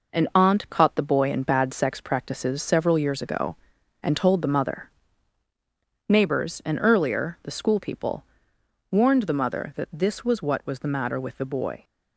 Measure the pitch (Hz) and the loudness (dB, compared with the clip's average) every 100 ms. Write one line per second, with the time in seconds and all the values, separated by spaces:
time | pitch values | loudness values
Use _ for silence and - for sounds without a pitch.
0 | _ 165 165 185 190 208 - - 160 - | _ -2 2 4 4 2 -2 4 4 4
1 | 147 139 135 139 131 135 131 - 135 - | 0 0 2 0 0 0 0 0 -2 -4
2 | - 131 - 139 131 139 - 165 170 160 | -4 -4 -4 -4 -4 -4 0 2 2 2
3 | 143 139 - - 71 - _ _ _ _ | 0 -4 -6 -4 -4 -6 _ _ _ _
4 | - 151 185 185 143 143 131 - - _ | -2 2 4 2 2 0 0 -6 -14 _
5 | _ _ _ _ _ _ _ _ _ _ | _ _ _ _ _ _ _ _ _ _
6 | - 208 185 135 160 - - 156 220 220 | 2 2 4 0 -4 -8 -6 0 4 4
7 | 143 107 147 - - - - 214 - - | 2 -2 -4 -8 -12 -4 0 0 -2 -6
8 | - - _ _ _ _ _ _ _ 190 | -6 -6 _ _ _ _ _ _ _ 2
9 | 247 269 185 143 127 - - 147 - 151 | 4 2 0 -2 -2 -4 -8 -8 -10 -4
10 | 190 - 240 233 147 139 - 135 147 139 | -4 -2 -4 -2 -2 -4 -4 -6 -4 -4
11 | 123 131 131 - 131 135 101 60 _ _ | -4 -4 -6 -8 -6 -4 -6 -8 _ _
12 | _ | _